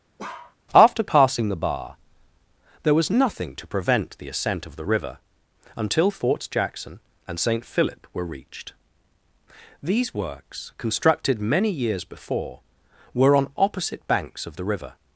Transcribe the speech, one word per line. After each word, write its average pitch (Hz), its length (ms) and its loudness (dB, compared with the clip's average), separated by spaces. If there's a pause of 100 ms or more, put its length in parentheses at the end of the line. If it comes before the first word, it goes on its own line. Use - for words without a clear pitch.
(720)
After 214 280 8
passing 135 460 4
the 98 80 -2
bar, 76 400 -4 (880)
there 151 100 4
was 156 160 2
nothing 190 460 0
to - 100 -14
prevent 101 520 0
the 71 100 -12
ascent 90 400 -4
of 71 80 -14
the 78 100 -8
river 85 320 -2 (580)
until 160 360 2
Forts - 340 -2
Jackson - 540 -4 (280)
and 87 120 -6
Saint 117 260 0
Philip - 480 -2
were 90 120 -4
reached. - 480 -12 (1080)
These 220 320 -2
works, 76 640 -8
constructed 120 640 0
many 151 300 0
years 117 340 -2
before, 82 560 -6 (560)
were 135 200 6
on 139 220 4
opposite - 520 -2
banks 87 360 -2
of - 120 -10
the 90 80 -6
river. 92 320 -4 (180)